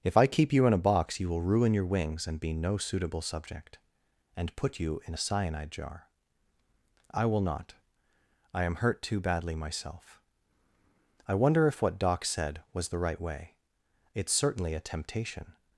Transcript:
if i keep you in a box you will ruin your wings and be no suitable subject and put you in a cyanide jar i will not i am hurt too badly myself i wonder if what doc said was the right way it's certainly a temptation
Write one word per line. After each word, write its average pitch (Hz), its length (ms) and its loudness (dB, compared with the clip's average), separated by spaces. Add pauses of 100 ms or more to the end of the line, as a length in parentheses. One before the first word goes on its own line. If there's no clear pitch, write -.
if 98 140 4
i 120 100 10
keep 147 240 4
you 131 140 6
in 120 80 8
a 98 40 6
box 90 420 2
you 90 100 -2
will 85 120 0
ruin 110 320 4
your 101 120 2
wings 80 420 -2
and 80 120 -4
be 80 140 -2
no 87 240 0
suitable 82 440 -4
subject - 560 -10 (580)
and 87 200 -4
put - 240 -2
you 80 260 -2
in 80 80 -8
a 82 60 -6
cyanide 80 540 -4
jar 78 360 -12 (1040)
i 110 140 0
will 107 160 2
not 80 340 -4 (760)
i 90 100 0
am 87 140 0
hurt 120 260 0
too 107 160 -4
badly 85 360 -2
myself 80 680 -10 (1040)
i 98 80 0
wonder 151 320 4
if - 140 0
what 95 180 0
doc 90 260 0
said 78 360 -4 (120)
was 90 160 -4
the 87 100 -4
right 85 220 -2
way 80 340 -10 (600)
it's - 180 -2
certainly 92 400 0
a 78 80 -4
temptation - 720 -8 (240)